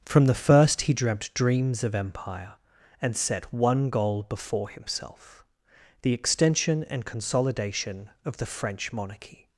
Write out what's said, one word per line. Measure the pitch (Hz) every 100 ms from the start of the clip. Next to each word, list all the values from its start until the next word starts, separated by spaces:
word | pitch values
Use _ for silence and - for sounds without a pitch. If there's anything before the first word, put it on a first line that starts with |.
From | - 151
the | 135
first | 120 - 143 151 -
he | -
dreamt | 123 120 104 -
dreams | - 123 127 131 117
of | 117
Empire, | 104 98 - - 92 92 - _ _ _ _
and | 127
set | 110 - 101 -
one | 120 120 131 139
goal | 117 104 104
before | 104 107 - 104 101
himself, | - - - - - - - _ _ _ - - _
the | 123
extension | 120 - - 160 156 - 156
and | 156 131
consolidation | - 113 - 131 131 120 104 - - 95 104 _
of | 156 -
the | 113
French | - 110 98 -
monarchy. | 113 98 101 - - _